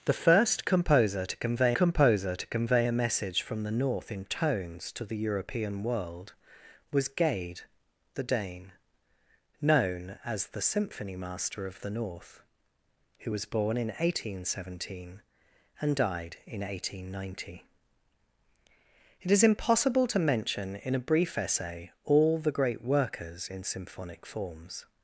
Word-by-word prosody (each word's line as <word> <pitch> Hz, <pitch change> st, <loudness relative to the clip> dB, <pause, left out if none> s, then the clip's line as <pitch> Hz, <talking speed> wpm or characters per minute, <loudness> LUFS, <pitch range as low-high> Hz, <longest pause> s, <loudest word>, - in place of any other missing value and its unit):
The -, -, +4 dB
first 190 Hz, +7 st, +5 dB
composer 125 Hz, -, +4 dB
to -, -, -4 dB
convey 120 Hz, +1 st, +2 dB
composer 120 Hz, -, +4 dB
to -, -, -6 dB
convey 120 Hz, +1 st, +2 dB
a 120 Hz, -, +1 dB
message 115 Hz, -6 st, +1 dB
from 110 Hz, -1 st, -5 dB
the 105 Hz, -, -4 dB
North 125 Hz, 0 st, -1 dB
in 95 Hz, -2 st, -6 dB
tones 95 Hz, -, -3 dB
to 120 Hz, -, -6 dB
the 110 Hz, 0 st, -6 dB
European 105 Hz, 0 st, -3 dB
world 95 Hz, -6 st, -4 dB, 0.6 s
was 135 Hz, -1 st, +2 dB
Gade, 120 Hz, -, -1 dB, 0.5 s
the 135 Hz, -, -4 dB
Dane, 95 Hz, -6 st, -3 dB, 0.9 s
known 95 Hz, -12 st, +2 dB
as 110 Hz, -4 st, -2 dB
the -, -, -9 dB
Symphony 105 Hz, -, -1 dB
Master 90 Hz, +2 st, -4 dB
of 95 Hz, 0 st, -10 dB
the 100 Hz, -, -6 dB
North, 105 Hz, -6 st, -7 dB, 0.8 s
who 110 Hz, -, -5 dB
was 105 Hz, -1 st, -3 dB
born 110 Hz, 0 st, -1 dB
in 120 Hz, -2 st, -2 dB
eighteen 110 Hz, -, -2 dB
seventeen 90 Hz, 0 st, -6 dB, 0.6 s
and 150 Hz, -1 st, +1 dB
died 85 Hz, -, -1 dB
in 105 Hz, -, -8 dB
eighteen 95 Hz, -1 st, -6 dB
ninety. 95 Hz, 0 st, -9 dB, 1.6 s
It 185 Hz, -, -2 dB
is 200 Hz, +2 st, +8 dB
impossible 235 Hz, +4 st, +5 dB
to 230 Hz, -5 st, +1 dB
mention 110 Hz, -, 0 dB
in 130 Hz, +6 st, -4 dB
a 130 Hz, -2 st, -1 dB
brief 165 Hz, -1 st, +2 dB
essay 85 Hz, -3 st, -2 dB, 0.2 s
all 155 Hz, +2 st, +6 dB
the 155 Hz, -1 st, 0 dB
great 135 Hz, -5 st, -1 dB
workers 120 Hz, -11 st, -1 dB
in 95 Hz, 0 st, -9 dB
symphonic 95 Hz, -2 st, -7 dB
forms. 90 Hz, -4 st, -8 dB
110 Hz, 140 wpm, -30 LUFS, 95-135 Hz, 1.6 s, is